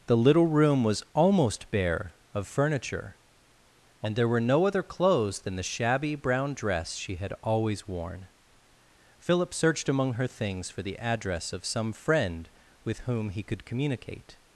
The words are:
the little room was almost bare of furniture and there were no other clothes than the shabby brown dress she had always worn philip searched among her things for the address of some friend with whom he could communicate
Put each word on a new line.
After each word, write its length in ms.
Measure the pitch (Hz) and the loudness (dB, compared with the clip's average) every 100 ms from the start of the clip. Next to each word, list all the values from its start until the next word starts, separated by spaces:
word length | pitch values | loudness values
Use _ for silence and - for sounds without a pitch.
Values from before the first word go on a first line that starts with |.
| - | 2
the 100 | 120 | 6
little 300 | 120 160 170 | 6 6 6
room 360 | 151 151 139 | 6 4 4
was 200 | 110 104 - | 2 0 -2
almost 580 | 147 180 196 123 - - | 2 4 4 2 -2 -4
bare 420 | 107 90 85 95 - _ | 0 0 0 -4 -16 _
of 140 | 104 92 | -8 -4
furniture 680 | - 147 143 - 92 104 - _ _ _ _ _ _ _ _ | -2 0 -2 -4 -8 -10 -18 _ _ _ _ _ _ _ _
and 140 | 107 | -4
there 120 | 107 117 | 0 2
were 140 | 117 | 2
no 240 | 117 143 | 4 4
other 180 | 190 190 | 4 0
clothes 560 | - - 180 160 104 - | -6 0 2 4 2 -2
than 160 | 104 | -6
the 80 | 92 | -6
shabby 520 | 90 - 117 135 151 | -6 -2 0 0 -2
brown 380 | 147 131 127 139 | -4 0 0 -2
dress 420 | 135 107 87 82 | -4 -2 -2 -4
she 200 | - - | -10 -8
had 180 | 87 98 - | -6 -6 -6
always 440 | 113 110 110 101 - | 0 0 0 -2 -6
worn 400 | 90 85 87 92 _ _ _ _ _ _ _ _ _ | -8 -8 -10 -18 _ _ _ _ _ _ _ _ _
philip 340 | - 180 175 | 0 0 0
searched 340 | - 160 156 - | 2 2 2 0
among 260 | 139 131 | 0 0
her 140 | 117 127 | -2 -4
things 420 | - 104 92 90 | -2 -4 -4 -8
for 120 | - | -8
the 160 | 95 - | -8 -6
address 560 | 117 113 98 90 - | -4 -2 -2 -4 -6
of 120 | 92 | -8
some 280 | - 117 110 | -6 -4 -4
friend 560 | 104 - 156 98 82 82 - _ _ | -4 0 0 0 -4 -12 -20 _ _
with 160 | - 110 | -8 -6
whom 280 | - 120 107 | -4 -4 -4
he 140 | 90 | -6
could 220 | - 98 | -6 -8
communicate 720 | - 117 147 123 - - - - _ | -6 -4 -2 -4 -8 -14 -16 -20 _